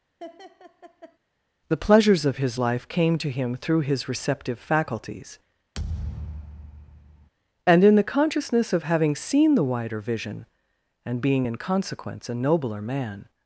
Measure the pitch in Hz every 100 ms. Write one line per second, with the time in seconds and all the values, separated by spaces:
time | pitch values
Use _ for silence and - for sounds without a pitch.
0 | _ _ 330 339 381 _ 359 _ 349 _
1 | - _ _ _ _ _ _ 156 - 214
2 | 214 180 143 127 135 120 120 123 - -
3 | 165 165 151 123 123 123 - 160 135 135
4 | - 123 - 135 - 117 - 156 156 113
5 | - - - - _ _ _ - - -
6 | - - - - - - - - - -
7 | - - _ _ _ _ - 170 202 208
8 | 208 269 311 302 - 233 226 175 151 165
9 | 156 147 - 277 311 269 135 123 113 110
10 | 107 113 107 110 110 _ _ _ _ _
11 | 117 123 139 135 123 117 - 190 190 -
12 | 107 107 - 120 135 170 131 104 107 139
13 | 117 101 - _